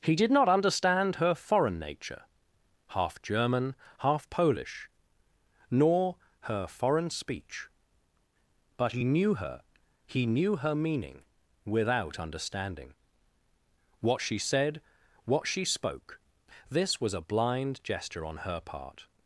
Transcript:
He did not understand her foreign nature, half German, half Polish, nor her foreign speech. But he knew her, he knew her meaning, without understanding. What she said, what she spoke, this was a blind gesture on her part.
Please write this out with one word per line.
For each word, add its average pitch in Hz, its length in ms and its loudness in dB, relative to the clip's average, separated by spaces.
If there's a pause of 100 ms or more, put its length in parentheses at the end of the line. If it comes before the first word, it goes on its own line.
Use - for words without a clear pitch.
He 160 140 2
did 220 160 4
not 277 180 6
understand 190 680 2
her 165 180 2
foreign 143 420 2
nature, - 460 -10 (640)
half - 340 -2
German, 123 540 0 (220)
half 147 340 0
Polish, 135 580 0 (840)
nor 170 460 4 (260)
her 98 260 -4
foreign 156 420 0
speech. - 560 -10 (1080)
But 120 160 0
he 123 120 -2
knew 170 320 2
her, 69 260 -8 (440)
he 127 220 0
knew 165 300 2
her 147 180 -2
meaning, 131 480 -4 (420)
without 107 540 0
understanding. 80 760 -8 (1040)
What 120 220 0
she - 160 -4
said, 147 440 0 (440)
what 143 220 0
she 190 180 -2
spoke, - 540 -6 (500)
this 175 320 -2
was 104 140 -2
a 87 60 -6
blind 123 640 -2
gesture 87 420 -6
on 78 120 -8
her 85 240 -6
part. - 460 -14 (180)